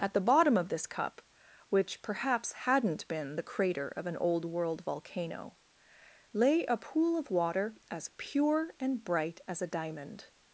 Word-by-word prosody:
At 195 0 -1
the - - +6
bottom 265 - +7
of 180 0 0
this - - -2
cup, - - -5 0.5
which 195 -1 +2
perhaps 235 +3 -1
hadn't 250 - +2
been 150 -2 -5
the 170 - -3
crater 180 -8 -1
of - - -8
an 175 - -4
old 170 -1 +1
world 170 -1 -2
volcano, 175 -1 -7 0.7
lay 265 +10 +5
a 240 -2 +1
pool 330 +1 +1
of 295 -7 -4
water 185 +4 +1 0.2
as - - -7
pure 305 +3 +1
and 260 -3 -1
bright 165 -3 -1
as 180 -1 -5
a 180 - -2
diamond. 160 -3 -7
190 Hz, 165 wpm, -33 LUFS, 170-255 Hz, 0.7 s, bottom